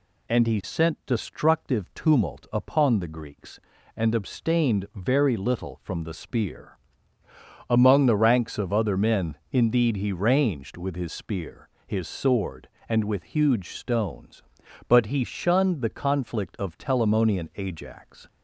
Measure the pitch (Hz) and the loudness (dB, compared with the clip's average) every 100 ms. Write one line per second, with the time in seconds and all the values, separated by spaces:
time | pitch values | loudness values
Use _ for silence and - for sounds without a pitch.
0 | _ _ _ 120 113 110 - - 165 - | _ _ _ 2 2 0 -2 0 0 0
1 | - 123 - - 156 160 - 117 92 - | -2 -2 -2 -2 0 0 0 -4 -4 -2
2 | 160 147 82 - - 107 - - 147 110 | 2 2 2 -6 -6 -6 -2 0 2 2
3 | 87 78 76 - - - _ _ _ - | -2 -8 -12 -14 -20 -20 _ _ _ -2
4 | 113 113 - - - 170 147 104 95 98 | 0 0 -4 -8 -2 0 2 0 -2 -6
5 | 92 135 143 110 104 123 73 65 - 87 | 0 2 2 0 -2 -2 -6 -12 -6 -4
6 | 80 80 - 117 98 - - - _ _ | -4 -8 -4 -2 -2 -6 -20 -20 _ _
7 | _ _ _ - - - - 120 127 143 | _ _ _ -20 -20 -20 0 4 6 6
8 | 135 104 110 123 113 - 92 104 107 95 | 4 4 4 2 0 -6 -2 0 0 0
9 | 110 107 85 78 _ 131 113 120 120 104 | 2 0 -2 -8 _ 0 2 2 0 0
10 | 101 90 107 139 131 76 69 - 92 87 | -4 0 0 2 0 -2 -12 -8 -6 -4
11 | 87 - - 98 76 - - _ _ 101 | -6 -8 -6 -6 -6 -12 -20 _ _ -6
12 | 85 - 135 123 85 67 - _ - 110 | -6 -4 0 0 0 -8 -20 _ -2 -2
13 | 104 101 - 151 151 117 87 - - 117 | 0 -4 -4 0 2 0 -4 -12 -4 -2
14 | 95 60 58 - _ _ - - - 123 | -2 -8 -18 -20 _ _ -20 -20 2 2
15 | 104 139 117 - 175 180 190 160 117 - | 4 -4 -4 -4 0 2 2 0 -4 -2
16 | 139 143 123 113 98 - 98 - - 131 | 0 0 -2 -4 -4 -4 -6 -6 -2 2
17 | 110 110 113 98 82 - 98 85 69 60 | 2 4 2 0 -4 -6 -6 -6 -12 -14
18 | - - - _ | -20 -20 -20 _